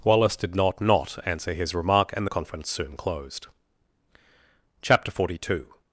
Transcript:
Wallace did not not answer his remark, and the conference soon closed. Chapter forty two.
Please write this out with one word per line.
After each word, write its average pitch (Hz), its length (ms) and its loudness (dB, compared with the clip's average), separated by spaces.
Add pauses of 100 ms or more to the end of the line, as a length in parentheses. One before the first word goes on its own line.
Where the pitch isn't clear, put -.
Wallace 110 320 4
did 90 200 -6
not 95 260 0
not 101 460 2
answer 87 260 -4
his 82 220 -4
remark, 98 380 2
and 101 120 -4
the 98 60 -4
conference 80 420 -6
soon 71 260 -8
closed. 71 500 -8 (1300)
Chapter - 300 4
forty 87 320 -4
two. 80 260 -2 (240)